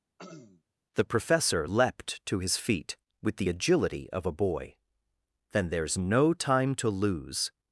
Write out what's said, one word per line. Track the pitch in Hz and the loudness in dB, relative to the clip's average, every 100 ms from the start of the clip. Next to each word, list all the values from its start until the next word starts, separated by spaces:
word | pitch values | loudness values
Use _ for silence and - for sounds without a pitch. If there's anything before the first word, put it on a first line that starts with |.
| _ _ 185 165 113 90 _ _ _ | _ _ -18 -18 -20 _ _ _ _
The | - | -2
Professor | 107 113 - 160 - 90 | 0 0 2 2 4 0
leapt | 76 104 123 - - - - | 0 2 2 0 -12 -10 -4
to | 101 | -2
his | 90 - | -2 -2
feet | - 90 - - _ _ | 0 -2 -2 -14 _ _
with | 107 - | -4 0
the | 92 | -2
agility | 87 - 175 95 73 67 | 0 2 2 2 -4 -6
of | 92 90 | -4 -4
a | |
boy. | 76 98 76 65 _ _ _ _ _ _ _ _ | 0 0 0 -8 _ _ _ _ _ _ _ _
"Then | 107 87 | -2 0
there's | 85 78 92 | -2 -2 -2
no | 90 113 156 | 2 4 4
time | 170 - 131 131 | 2 0 2 2
to | 135 113 | 0 -2
lose!" | 95 104 82 65 - - _ _ | 0 0 0 -6 -6 -6 _ _